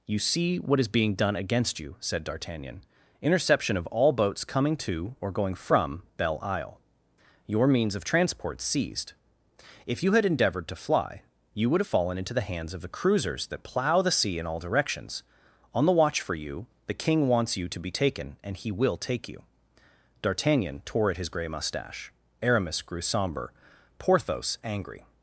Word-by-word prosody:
"You 105 0 -2
see 170 - +2
what 140 -3 +2
is 130 - +3
being 110 -1 +2
done 100 +1 +2
against 115 +3 0
you," 75 -3 -11
said - - -3
D'Artagnan; 70 -7 -9 0.4
"interception 150 - +4
of 85 - -5
all 130 +7 +5
boats 100 -8 0
coming 145 +4 +1
to 100 - -5
or 100 - -4
going 95 -1 -2
from 75 +1 +1
Belle 80 -2 -1
Isle. - - -5 0.7
Your 110 +5 +3
means 115 -7 +4
of 100 - -6
transport 170 +1 +1
seized. - - -2 0.7
If 120 - -4
you 190 +2 +4
had 230 -2 +6
endeavored 95 - +2
to - - -7
fly, - - -1 0.3
you 115 +3 +1
would 175 +7 +4
have 205 - +1
fallen 90 - 0
into 95 - -6
the - - +2
hands 85 -4 -6
of 90 - -9
the 90 - -10
cruisers 190 - +1
that - - -10
plow 155 +8 +2
the 185 -1 +2
sea 95 - +3
in 85 - -5
all 80 0 -4
directions, 85 0 -1 0.5
on - - +3
the 185 - +7
watch 155 -3 +4
for 90 - -3
you. 75 -3 -9 0.2
The - - -3
king 160 -4 +2
wants 115 -2 +3
you 90 -2 -4
to 90 - -6
be 90 +2 -6
taken, 80 - -1
and 100 -1 -8
he 115 - -6
will 125 +6 +1
take 125 -3 -4
you." - - -14 0.8
D'Artagnan 115 - +1
tore 110 -3 +1
at 90 - -3
his 90 -3 -5
gray 85 -1 -4
mustache. 80 -1 -6 0.3
Aramis 110 -10 +2
grew 85 -1 -9
somber, 85 -3 -2 0.4
Porthos - - +1
angry. 105 -6 -7
105 Hz, 185 wpm, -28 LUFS, 90-135 Hz, 0.8 s, the